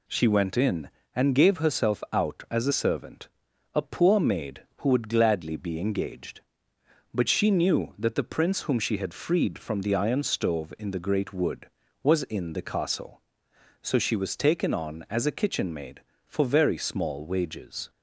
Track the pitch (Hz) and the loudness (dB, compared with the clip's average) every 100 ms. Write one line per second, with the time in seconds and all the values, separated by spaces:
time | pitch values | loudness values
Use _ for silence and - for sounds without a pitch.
0 | _ - 120 104 95 123 135 85 71 _ | _ 0 4 4 2 2 2 0 -6 _
1 | _ 123 139 127 175 180 156 - 110 104 | _ -2 2 6 4 4 -2 0 0 0
2 | - 107 80 - - 117 127 139 101 78 | -2 0 -2 -4 -4 -2 0 0 0 -2
3 | 65 - - _ _ _ _ - - - | -6 -18 -20 _ _ _ _ -4 -4 2
4 | 175 214 143 92 69 69 _ _ 139 127 | 4 4 2 0 -4 -12 _ _ 2 2
5 | 113 113 113 101 80 78 85 80 101 98 | 2 4 4 4 -2 -4 -4 -2 -2 -2
6 | 73 60 - - _ _ _ _ _ _ | -4 -6 -16 -18 _ _ _ _ _ _
7 | _ 117 123 - 214 190 175 143 80 - | _ -2 0 2 2 4 4 4 0 -2
8 | 113 127 123 - 170 190 - 123 - 101 | -2 -2 -4 0 0 0 -2 -2 0 -2
9 | 95 - - 175 117 85 - 104 101 95 | -4 -8 -2 0 0 -4 -4 -2 0 2
10 | 104 131 139 - 95 82 80 - 104 92 | 2 0 -2 -2 0 0 -4 -8 -6 -4
11 | 92 98 98 92 85 65 - _ _ _ | 0 0 0 -2 -2 -2 -12 _ _ _
12 | 139 160 147 107 85 82 - 90 76 - | 2 2 0 -4 -4 -6 -4 -4 -4 -6
13 | - - _ _ _ _ _ _ - 123 | -8 -16 _ _ _ _ _ _ -2 0
14 | - 107 95 - 147 170 175 98 80 80 | 2 0 -2 0 0 2 0 -2 -4 -8
15 | - 113 139 - 202 - 95 76 67 - | -6 -2 -2 -2 -2 0 -4 -4 -10 -14
16 | _ _ _ - 127 143 143 85 - - | _ _ _ -2 2 4 2 0 -4 -2
17 | 82 71 78 92 87 78 62 - - _ | -2 -4 -4 -2 -2 -6 -12 -14 -14 _